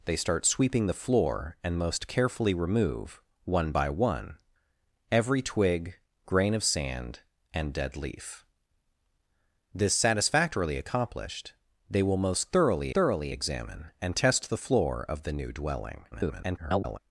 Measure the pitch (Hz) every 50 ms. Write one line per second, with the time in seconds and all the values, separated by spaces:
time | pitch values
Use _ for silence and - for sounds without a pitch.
0 | _ - 82 - - - 85 80 - - - - 131 127 - 120 107 95 87 -
1 | - - 127 117 87 69 57 50 - 80 - _ - 87 87 85 85 85 - -
2 | - - - 127 123 123 - - 117 104 92 85 85 82 104 117 107 78 60 57
3 | 52 - - - _ _ _ _ _ - 90 87 80 78 71 73 71 71 71 85
4 | 120 120 80 58 50 - - - _ _ _ _ _ _ _ _ _ _ _ _
5 | _ _ 113 117 110 120 139 131 123 - - 110 101 92 87 85 85 92 - _
6 | _ _ _ _ _ - 92 92 95 104 110 107 101 - - 85 71 65 65 62
7 | 62 60 - - _ _ _ _ _ _ - 82 78 73 67 73 67 64 - 73
8 | 69 69 - - - - - - _ _ _ _ _ _ _ _ _ _ _ _
9 | _ _ _ _ _ _ _ _ _ _ _ _ _ _ - 92 104 - - -
10 | - 117 110 104 98 - - 151 170 160 - 104 87 78 71 65 - - - 123
11 | 123 - - - - - - - - - - _ _ _ _ _ _ _ 104 98
12 | 98 98 95 95 95 92 90 - - _ - 185 170 127 95 73 71 67 - 190
13 | 185 143 104 78 76 69 67 62 - - 71 60 58 - - - 78 82 _ _
14 | 104 90 87 - - 131 123 - - - 113 - - - 131 113 85 69 62 58
15 | - - 78 73 - 76 73 73 67 60 62 - 71 73 71 58 52 53 - -
16 | - _ - - - 78 - 87 - 92 92 - 80 76 92 98 - - 53 -
17 | _ _